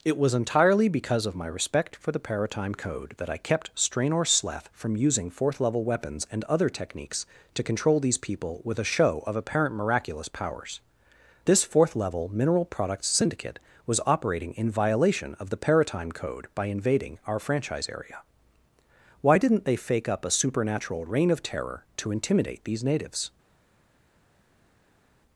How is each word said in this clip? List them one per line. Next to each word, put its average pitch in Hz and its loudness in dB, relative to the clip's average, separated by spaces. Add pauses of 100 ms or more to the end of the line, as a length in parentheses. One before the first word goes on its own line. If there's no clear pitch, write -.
"It 151 2
was 139 4
entirely 180 4
because 120 0
of 90 -6
my 87 -6
respect 92 -2
for - -6
the 151 -4
Paratime 104 -4
Code 73 -8
that 85 -6
I 78 -4
kept - -2
Stranor 156 0
Sleth - 0
from 110 -4
using 117 2
Fourth 135 -2
Level 117 0
weapons 80 -4
and 107 -4
other 165 2
techniques - -8 (260)
to - -4
control 151 2
these 131 2
people 87 -6
with 113 -4
a 110 -4
show 101 2
of 107 -4
apparent 127 -2
miraculous 104 -2
powers. - -8 (680)
This 190 6
Fourth 156 4
Level 90 -2
Mineral 160 2
Products 98 -4
Syndicate - 0 (300)
was 117 0
operating 87 0
in 113 -2
violation 110 2
of 95 -10
the - -2
Paratime 98 2
Code 64 -8
by 101 -2
invading 101 0
our 107 -2
franchise 139 -4
area. - -14 (1000)
Why 147 8
didn't 220 4
they 127 2
fake 117 -2
up 101 -2
a 90 -4
supernatural 107 -2
reign 147 2
of 156 0
terror 64 -6 (100)
to - -4
intimidate 107 0
these 110 -4
natives?" - -2 (2000)